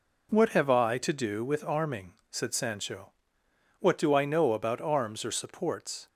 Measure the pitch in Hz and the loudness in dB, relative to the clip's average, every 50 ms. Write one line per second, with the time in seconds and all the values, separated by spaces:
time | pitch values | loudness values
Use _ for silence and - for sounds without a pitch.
0 | _ _ _ _ _ _ 214 214 226 220 - 185 147 139 127 123 120 113 120 131 | _ _ _ _ _ _ 4 4 4 6 4 2 4 6 4 4 4 2 0 -2
1 | - - 156 135 127 104 104 107 117 131 147 147 - 160 147 151 160 151 131 101 | -2 -4 -2 -2 -2 -2 -2 -4 -2 -2 -4 -4 -2 -4 -2 -2 -2 -4 -6 -8
2 | 95 87 _ _ _ _ - - 135 117 - - 135 117 107 101 - - 113 95 | -10 -14 _ _ _ _ -8 -6 -6 -4 -4 -4 -4 -4 -4 -6 -8 -10 -10 -12
3 | 98 - _ _ _ _ _ _ _ _ _ _ _ _ _ _ - 185 156 - | -14 -20 _ _ _ _ _ _ _ _ _ _ _ _ _ _ 2 2 2 2
4 | - 151 143 139 143 143 147 165 160 123 110 107 113 113 120 123 139 160 151 143 | 2 4 4 4 4 2 2 2 4 4 2 0 0 -2 -2 -2 -2 0 0 0
5 | 120 107 107 - - 113 - - - - - - 185 160 110 101 _ - - - | 0 -2 -6 -8 -8 -6 -6 -6 -8 -8 -10 -6 -4 -4 -4 -6 _ -12 -12 -12
6 | - _ _ | -14 _ _